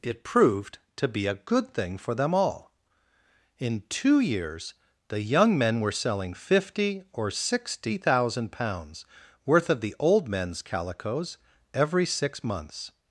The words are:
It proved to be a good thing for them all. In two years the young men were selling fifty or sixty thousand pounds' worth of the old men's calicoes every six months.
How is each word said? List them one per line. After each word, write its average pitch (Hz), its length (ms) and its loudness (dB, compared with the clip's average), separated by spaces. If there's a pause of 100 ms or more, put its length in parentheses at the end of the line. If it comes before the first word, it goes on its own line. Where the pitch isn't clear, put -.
It 117 200 -6
proved 113 560 2 (160)
to - 120 -2
be 107 200 -2
a 101 80 0
good 254 380 -2
thing 95 240 -2
for 117 180 -4
them 143 180 0
all. 180 380 0 (880)
In 113 300 -2
two 285 300 4
years 90 540 -2 (360)
the 107 120 -4
young 165 360 4
men 113 240 2
were 104 100 0
selling 98 420 -4
fifty 196 720 0 (100)
or 107 160 -2
sixty - 680 -4
thousand 123 540 0
pounds' 87 540 -6 (400)
worth 165 240 4
of 135 120 2
the 107 180 -4
old 175 280 2
men's 92 340 -4
calicoes 107 760 -6 (360)
every 156 320 2
six - 380 -4
months. 87 480 -6 (180)